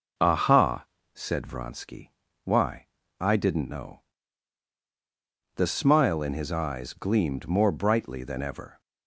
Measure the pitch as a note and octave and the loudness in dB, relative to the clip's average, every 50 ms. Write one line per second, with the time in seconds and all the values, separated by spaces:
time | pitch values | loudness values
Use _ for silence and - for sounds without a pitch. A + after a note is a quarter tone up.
0 | _ _ _ _ E2 F2 E2 D#2+ - - C#3 C3+ F#2 B1+ A#1 G1+ - _ _ _ | _ _ _ _ 4 4 4 4 4 6 6 6 6 4 0 -6 -10 _ _ _
1 | _ _ _ - - - E2+ C#2+ A#1+ A#1 C2+ B1+ A#1+ A#1 A#1+ - - - A1+ G#1+ | _ _ _ -14 -6 -4 -4 -4 -4 -6 -8 -8 -8 -8 -10 -12 -14 -14 -14 -16
2 | G1+ _ _ _ _ _ _ _ _ G2 G2+ A#2 F2+ B1+ A1+ - _ _ _ _ | -16 _ _ _ _ _ _ _ _ 2 2 2 2 2 -4 -12 _ _ _ _
3 | _ _ _ _ F2+ G2 A2 G#2+ G#2 G2 D#2 D#2+ C#2 B1 C#2+ C#2+ A1+ G1+ G1+ - | _ _ _ _ 0 0 2 2 2 0 0 0 -4 -4 -6 -10 -10 -12 -16 -20
4 | _ _ _ _ _ _ _ _ _ _ _ _ _ _ _ _ _ _ _ _ | _ _ _ _ _ _ _ _ _ _ _ _ _ _ _ _ _ _ _ _
5 | _ _ _ _ _ _ _ _ _ _ _ - F#2 E2+ - - D#3 C3+ D3 D#3 | _ _ _ _ _ _ _ _ _ _ _ 0 0 0 0 0 4 4 4 6
6 | C#3 G2+ E2+ D#2 D2 D2 C#2 D2+ D2+ C#2 E2+ E2 D#2+ D2+ C2+ B1+ C2 - - - | 4 2 0 -2 -2 -4 -4 -4 -4 -4 -2 -4 -2 -4 -6 -8 -10 -12 -14 -6
7 | - F#2+ A2 A2 F2 D2 C2+ C2 - - F2 G2 G#2+ G#2 E2 C2+ G2 G#2 A2 A#2 | -2 0 2 2 2 0 -2 -4 -4 -2 0 2 2 2 0 0 0 0 0 0
8 | - - C2 B1+ B1+ B1+ C2+ C2 C#2 C#2 C2+ - - - - _ _ _ _ _ | -2 -6 -10 -10 -8 -6 -6 -6 -6 -6 -8 -10 -14 -18 -20 _ _ _ _ _
9 | _ | _